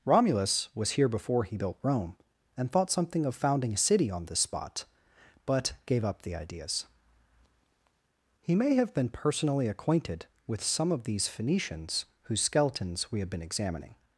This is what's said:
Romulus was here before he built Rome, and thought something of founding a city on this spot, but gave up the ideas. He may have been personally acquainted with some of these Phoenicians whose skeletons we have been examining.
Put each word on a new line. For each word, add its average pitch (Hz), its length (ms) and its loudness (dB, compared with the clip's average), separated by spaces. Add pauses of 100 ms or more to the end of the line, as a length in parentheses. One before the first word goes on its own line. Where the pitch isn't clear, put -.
Romulus 143 680 4
was 107 180 -2
here 139 160 4
before 120 360 0
he 104 140 -6
built 98 280 -4
Rome, 110 320 0 (420)
and 127 140 -2
thought 185 200 2
something 170 340 0
of 127 100 0
founding 139 380 0
a 104 40 -2
city 190 320 4
on 87 160 -4
this 80 140 -4
spot, - 460 -4 (600)
but 131 280 0 (120)
gave 120 200 2
up 98 180 -4
the 90 120 -6
ideas. 80 520 -8 (1500)
He 170 140 0
may 269 200 4
have 247 180 2
been 127 160 0
personally 139 580 0
acquainted 107 580 0 (220)
with 113 160 -4
some 165 280 0
of 131 120 -2
these 104 240 -2
Phoenicians 110 760 -4 (180)
whose 110 180 -2
skeletons 120 680 0
we 110 80 -2
have 92 100 -4
been 85 140 -6
examining. 82 520 -6 (240)